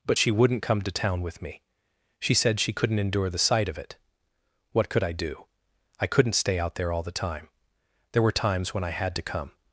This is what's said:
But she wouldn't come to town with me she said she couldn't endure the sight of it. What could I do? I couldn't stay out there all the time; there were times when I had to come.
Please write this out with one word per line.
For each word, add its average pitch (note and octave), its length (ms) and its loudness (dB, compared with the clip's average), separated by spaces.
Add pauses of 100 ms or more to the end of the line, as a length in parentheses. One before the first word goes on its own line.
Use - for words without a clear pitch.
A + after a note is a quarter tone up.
But A#2+ 140 2
she - 140 2
wouldn't A#2 320 4
come G#2+ 200 2
to F#2+ 80 -2
town F#2 300 -2
with E2+ 220 -6
me D2 180 -10 (600)
she - 140 0
said A2 240 2
she - 140 -2
couldn't A2 260 0
endure G2 300 0
the E2+ 100 -4
sight A2 300 2
of D#2 100 -8
it. - 160 -14 (760)
What A2 160 2
could G2 160 0
I E2+ 80 -4
do? E2 320 -6 (560)
I - 60 0
couldn't A#2+ 260 4
stay F#2 260 0
out E2+ 160 -2
there F2 160 -2
all E2+ 120 -2
the F2 100 -10
time; D#2 340 -6 (640)
there A#2 120 2
were A2 100 4
times F#2 420 0
when F#2+ 80 -2
I F2 80 -4
had F2+ 240 -4
to - 80 -4
come. C#2+ 300 -6 (200)